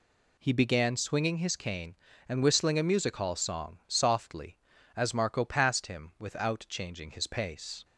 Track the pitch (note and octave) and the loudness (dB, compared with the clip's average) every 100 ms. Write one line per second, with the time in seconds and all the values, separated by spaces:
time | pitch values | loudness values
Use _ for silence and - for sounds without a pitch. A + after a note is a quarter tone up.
0 | _ _ _ _ C#3 B2 B2 B2 A#2+ B2+ | _ _ _ _ 0 4 4 4 4 0
1 | - D3 D#3+ E3 F3 - A#2+ F2+ E2+ - | 0 0 0 0 -2 -2 -4 -6 -8 -14
2 | _ - - C3 C#3 - D#3+ D#3 D#3+ G3 | _ -20 -4 2 4 4 4 2 2 2
3 | - - F#2+ F2+ - E2 D#2 - _ - | 0 -2 -4 -2 -4 -4 -8 -12 _ 2
4 | B2 A#2 - D#2+ D2+ _ _ _ _ - | 4 2 -2 -12 -12 _ _ _ _ -4
5 | A#2+ A#2 A2+ - A#2+ D3 C3 - - E2 | 0 2 0 0 0 2 2 0 -6 -12
6 | D#2+ _ G#2 - A2 A2+ - - F2 E2+ | -12 _ -10 -2 -2 -2 -6 -8 -8 -8
7 | D#2 F2+ - - G2 D2+ - - - | -12 -8 -6 -4 -4 -6 -12 -12 -14